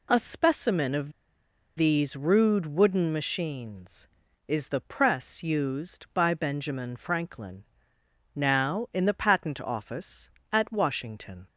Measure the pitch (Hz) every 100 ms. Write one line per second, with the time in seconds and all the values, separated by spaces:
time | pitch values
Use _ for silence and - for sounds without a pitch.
0 | - 240 - - 330 - - 180 135 143
1 | 143 - _ _ _ _ _ - 160 151
2 | 143 143 147 208 220 208 156 147 202 185
3 | 165 156 - - 160 139 117 98 90 -
4 | - _ _ _ - 151 - 135 _ -
5 | 269 135 - - 160 151 139 135 175 -
6 | - - 170 165 151 143 143 135 123 123
7 | - 170 170 - 98 92 - _ _ _
8 | _ _ _ - 139 135 135 185 240 185
9 | 190 202 214 190 156 139 - 117 - 127
10 | - - - _ _ 220 214 214 156 -
11 | 117 107 - 92 95